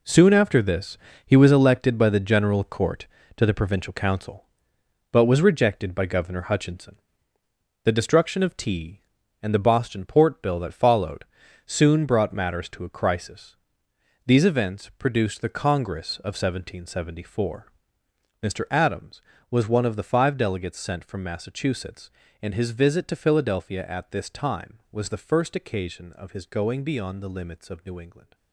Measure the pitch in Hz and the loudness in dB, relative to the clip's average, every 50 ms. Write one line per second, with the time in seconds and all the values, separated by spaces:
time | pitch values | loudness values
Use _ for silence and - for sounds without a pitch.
0 | _ - - 160 175 196 202 202 208 - - 127 104 98 87 90 - - - _ | _ 4 6 8 8 8 8 6 4 4 2 0 2 0 -2 -4 -4 -12 -18 _
1 | - - - - _ _ 135 135 139 139 143 139 135 131 127 127 - 131 117 110 | -20 -20 -20 -20 _ _ 8 8 10 8 8 6 6 4 4 4 2 -2 2 4
2 | 113 107 101 101 98 98 113 104 104 104 104 101 98 _ - - 98 82 - - | 2 4 4 0 2 2 2 2 2 2 0 0 -2 _ -2 -2 -2 -2 -2 -8
3 | - _ _ _ _ _ - - 117 104 104 - 107 92 101 92 - - 92 - | -14 _ _ _ _ _ -2 0 0 0 2 0 -2 -2 -2 -4 -4 -8 -8 -4
4 | - 98 95 92 - - 95 - _ _ _ _ _ _ _ _ _ _ _ _ | -2 -2 -2 -2 -6 -12 -18 -18 _ _ _ _ _ _ _ _ _ _ _ _
5 | _ _ - 120 117 120 131 143 165 208 165 - 123 107 95 _ - 92 90 - | _ _ 4 4 6 6 4 4 4 2 4 4 0 0 0 _ -10 -6 -4 -4
6 | 95 87 - 92 87 90 90 90 87 - 107 98 - - 90 92 - - - _ | -4 0 -2 -2 -2 -2 -8 -8 -2 -2 -4 -4 -2 -8 -12 -12 -16 -20 -20 _
7 | _ _ _ _ _ _ _ _ _ _ _ _ _ _ _ _ _ 113 113 113 | _ _ _ _ _ _ _ _ _ _ _ _ _ _ _ _ _ 0 2 2
8 | 107 - - 165 165 - - 190 190 175 _ - - 117 92 85 80 82 98 _ | 0 4 2 2 2 2 -2 -2 -2 -2 _ -6 -6 -6 -6 -6 -8 -12 -16 _
9 | _ _ _ _ _ _ _ _ - 107 104 104 101 117 113 117 117 - - 101 | _ _ _ _ _ _ _ _ -4 -2 -2 2 4 4 2 2 0 -4 -12 -14
10 | 92 - - 151 156 160 135 _ - 101 87 85 87 80 - _ - 120 120 110 | -14 2 4 4 4 4 2 _ -6 -4 -4 -4 -6 -8 -4 _ 4 4 4 4
11 | 90 78 71 - - _ _ _ _ _ _ _ _ - - - 151 147 151 160 | 0 -6 -8 -14 -18 _ _ _ _ _ _ _ _ -10 0 4 4 4 4 4
12 | 156 123 123 110 107 - - 107 92 90 85 87 87 - - - 90 85 - - | 2 2 2 2 2 0 -2 -4 -4 -4 -4 -6 -10 -10 -12 -12 -12 -12 -8 -2
13 | - 95 90 87 - - 95 - - - _ _ _ _ _ _ _ _ _ _ | 0 0 0 -2 -6 -16 -20 -20 -20 -20 _ _ _ _ _ _ _ _ _ _
14 | _ _ _ _ _ 123 127 135 160 202 156 131 104 92 95 101 - - _ _ | _ _ _ _ _ 4 4 6 6 4 2 0 -2 -2 -6 -10 -16 -20 _ _
15 | - 135 113 117 110 101 - - - 113 _ - - 147 147 143 123 98 82 78 | -6 -2 0 0 0 0 -4 -8 -10 -8 _ -2 0 0 0 0 -2 -4 -8 -10
16 | - - - - - 104 98 - - 92 87 92 87 - - 90 85 - - 92 | -8 -12 -12 -8 -8 -10 -6 -4 -4 -4 -4 -6 -10 -12 -14 -16 -16 -10 -8 -8
17 | 82 82 82 82 85 - _ - 101 87 87 107 - _ _ _ _ _ _ _ | -8 -8 -12 -14 -16 -12 _ -6 -6 -6 -6 -12 -18 _ _ _ _ _ _ _
18 | _ _ _ _ _ _ _ _ - 104 - - - _ 131 151 165 139 87 - | _ _ _ _ _ _ _ _ -6 -6 -6 -6 -6 _ 0 0 0 0 -2 -6
19 | - - - - _ _ _ _ _ _ 123 120 110 107 117 120 123 120 107 104 | -14 -20 -20 -20 _ _ _ _ _ _ 0 0 0 2 2 2 2 0 -4 -4
20 | 98 - - 123 131 143 143 127 120 101 92 92 92 87 - - - - 92 82 | -6 0 2 2 2 2 0 0 -2 -2 -2 -4 -8 -10 -10 -10 -8 -8 -8 -8
21 | - _ - 98 92 87 85 87 - - - - - 139 131 - - - - - | -10 _ -10 -8 -8 -8 -10 -10 -12 -16 -12 -4 -4 -4 -4 -4 -8 -14 -16 -16
22 | - _ _ _ _ _ _ _ - 104 92 113 120 117 113 113 135 143 147 180 | -20 _ _ _ _ _ _ _ -10 -6 -4 -4 -4 -4 0 0 0 0 0 -2
23 | 165 - 170 - - 160 151 156 139 117 98 92 - _ 98 92 92 87 90 90 | -6 -6 -10 -2 0 0 2 2 0 -2 -4 -4 -6 _ -8 -8 -8 -8 -10 -10
24 | - _ - 101 - - - - - 139 110 85 - - - _ _ _ - 107 | -10 _ -8 -8 -8 -8 -12 -8 -6 -6 -6 -8 -10 -18 -20 _ _ _ -10 -8
25 | 101 - 107 101 _ _ 147 165 165 - - 185 _ - - 104 90 85 - - | -8 -8 -8 -12 _ _ -2 -2 -2 -4 -10 -12 _ -8 -8 -6 -6 -8 -10 -14
26 | 92 87 78 - 98 95 - 98 87 _ - 107 104 110 123 139 135 156 156 120 | -18 -20 -18 -18 -18 -14 -14 -14 -14 _ -4 -4 -2 -2 -4 -4 -6 -6 -6 -6
27 | 98 92 95 98 98 95 92 92 87 85 82 _ - - 95 85 _ 95 90 87 | -6 -8 -10 -10 -10 -10 -8 -8 -10 -10 -12 _ -14 -16 -16 -14 _ -14 -14 -14
28 | 85 85 _ - 64 _ _ _ _ _ | -16 -18 _ -20 _ _ _ _ _ _